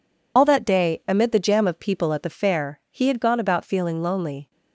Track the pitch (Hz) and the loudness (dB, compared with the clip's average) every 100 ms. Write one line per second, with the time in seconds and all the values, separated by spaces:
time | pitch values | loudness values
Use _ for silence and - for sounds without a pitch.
0 | _ _ _ 247 285 285 - 190 175 165 | _ _ _ 2 4 2 2 0 0 -2
1 | - 196 233 214 190 208 202 165 - 190 | -2 0 2 2 2 2 0 -2 -6 -2
2 | 160 151 165 - 202 170 143 147 _ - | -2 -2 -6 -4 -2 -2 -4 -10 _ -2
3 | 262 247 233 240 196 175 - 185 175 165 | -2 0 -2 0 -2 -2 -2 -4 -2 -4
4 | 170 190 160 139 147 _ _ | -4 -4 -6 -8 -14 _ _